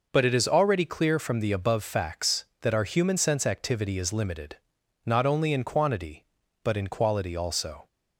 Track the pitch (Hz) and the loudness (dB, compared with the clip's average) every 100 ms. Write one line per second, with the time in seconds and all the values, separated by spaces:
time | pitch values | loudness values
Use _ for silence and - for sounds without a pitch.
0 | _ 143 127 123 - 160 202 190 165 - | _ 2 4 2 4 4 4 2 0 0
1 | 160 156 - 117 107 98 98 113 - 113 | 2 2 0 -2 0 0 0 0 0 -4
2 | 82 - - - - _ 120 110 104 170 | -4 -4 -2 -2 -6 _ 0 0 0 0
3 | 185 190 - 143 120 98 - 117 101 95 | 0 0 0 0 0 -2 -2 -2 -2 -2
4 | 90 107 101 80 73 - _ _ _ _ | -2 -2 -2 -6 -10 -16 _ _ _ _
5 | - 117 135 151 156 139 120 151 151 107 | 0 2 2 2 0 0 0 0 0 0
6 | 80 73 _ _ _ _ 120 104 98 - | -6 -14 _ _ _ _ -2 -2 -4 0
7 | 110 104 92 85 87 - 82 76 - _ | 0 0 -4 -4 -4 -4 -6 -12 -20 _
8 | _ | _